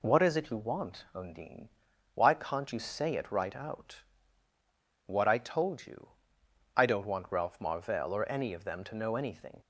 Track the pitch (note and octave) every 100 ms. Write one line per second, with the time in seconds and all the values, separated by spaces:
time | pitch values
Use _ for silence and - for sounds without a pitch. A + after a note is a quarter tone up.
0 | A2 D3 F3+ D#3 D3+ A2 G#2+ D#3+ A#2 -
1 | - F#2 F2+ D#2+ - - - _ _ _
2 | _ - A#2 - - C#3 C#3 A#2 - -
3 | D#3 A2+ - G2+ F#2 B2+ D3 - - -
4 | _ _ _ _ _ _ _ _ _ _
5 | - G2 G#2 A#2 A#2+ D#3+ F#3 D#3+ - -
6 | - _ _ _ _ _ _ - B2 G#2
7 | G2+ F#2+ F2+ F#2 F2 - E2+ E2+ F#2 F#2+
8 | D2 G2+ - C3+ B2 F2 F#2+ F2 F#2+ A2
9 | A2 A#2 C#3 F#2 - -